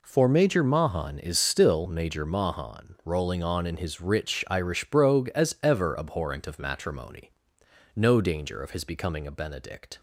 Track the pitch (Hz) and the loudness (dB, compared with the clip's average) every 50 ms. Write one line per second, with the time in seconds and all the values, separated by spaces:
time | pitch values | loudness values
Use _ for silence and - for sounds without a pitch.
0 | _ - - 135 127 127 139 165 190 190 - 180 147 127 143 160 170 147 85 82 | _ 0 4 4 6 6 6 6 4 4 4 2 2 4 4 2 2 2 0 -2
1 | 78 76 71 69 - 87 82 - - - - - 196 131 85 78 85 92 85 82 | -4 -4 -8 -8 -6 -2 -2 0 0 0 4 6 6 6 6 4 0 -4 -4 -2
2 | 82 80 - 78 76 78 90 101 98 87 76 - 69 57 - - - - 90 _ | -2 -2 -2 -4 -4 -2 -2 0 0 -2 -2 -4 -10 -10 -12 -16 -18 -20 -20 _
3 | _ 80 87 92 90 90 90 90 85 85 87 87 87 85 82 - 90 80 - - | _ -4 -2 0 0 0 -2 -2 0 0 0 0 -2 -4 -4 -6 -6 -8 -8 -6
4 | 82 92 107 107 - - - - - - 92 92 87 87 85 - - _ - 151 | -2 0 0 0 0 -2 -6 -6 -4 -2 -2 -2 -2 -2 -4 -4 -4 _ 2 4
5 | 143 135 139 139 127 - - 143 165 151 - _ - 151 147 98 90 80 62 - | 4 6 4 4 2 0 0 0 0 0 -2 _ 2 2 2 4 2 0 -2 -4
6 | 80 78 - 87 82 73 69 71 - - 78 - 71 69 67 - - - 73 64 | -6 -6 -4 -4 -4 -4 -4 -6 -8 -10 -10 -8 -6 -6 -6 -6 -6 -8 -8 -8
7 | 58 - - - - _ _ _ _ _ _ _ _ _ _ _ _ _ _ 110 | -12 -14 -16 -18 -20 _ _ _ _ _ _ _ _ _ _ _ _ _ _ 2
8 | 107 117 123 117 98 90 80 76 76 69 - 53 71 - - 90 - - 85 - | 4 6 6 6 4 2 0 -2 -4 -8 -8 -10 -10 -8 -8 -8 -6 -8 -6 -4
9 | - 90 80 76 73 71 71 - 78 76 73 67 - - - - - _ - - | -4 -4 -4 -4 -8 -8 -8 -8 -8 -8 -8 -10 -12 -14 -16 -16 -16 _ -20 -20